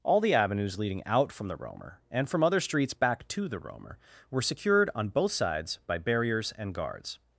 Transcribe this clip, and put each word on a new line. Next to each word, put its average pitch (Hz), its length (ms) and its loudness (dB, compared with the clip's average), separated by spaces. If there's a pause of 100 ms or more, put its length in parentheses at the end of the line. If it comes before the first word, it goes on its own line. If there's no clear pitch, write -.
All 196 160 4
the 214 140 4
avenues 101 440 2
leading 98 280 -2
out 123 260 2
from 107 160 -8
the 87 80 -4
Romer, 50 460 -14 (100)
and 135 180 -2
from 165 140 2
other 180 160 4
streets 143 340 0
back - 360 -2
to 202 200 -6
the 107 120 -6
Romer, 53 380 -14 (320)
were 131 120 0
secured 202 520 2
on 107 160 -2
both 175 200 2
sides 82 560 -2
by 87 120 -2
barriers 117 600 0
and 98 160 -6
guards. 57 460 -8 (200)